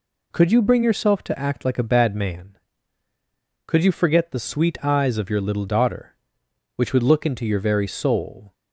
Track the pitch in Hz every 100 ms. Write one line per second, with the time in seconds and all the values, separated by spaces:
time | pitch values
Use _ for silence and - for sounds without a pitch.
0 | _ _ _ - 170 233 208 247 233 208
1 | 214 202 - - 139 143 127 123 113 120
2 | 117 101 98 87 95 _ _ _ _ _
3 | _ _ _ _ _ _ - 160 185 -
4 | 160 165 - 127 - 147 170 - 143 143
5 | 139 110 101 104 98 104 98 107 123 87
6 | - _ _ _ _ _ _ - 123 127
7 | 120 151 156 127 113 104 107 104 101 -
8 | 143 110 82 101 101 _ _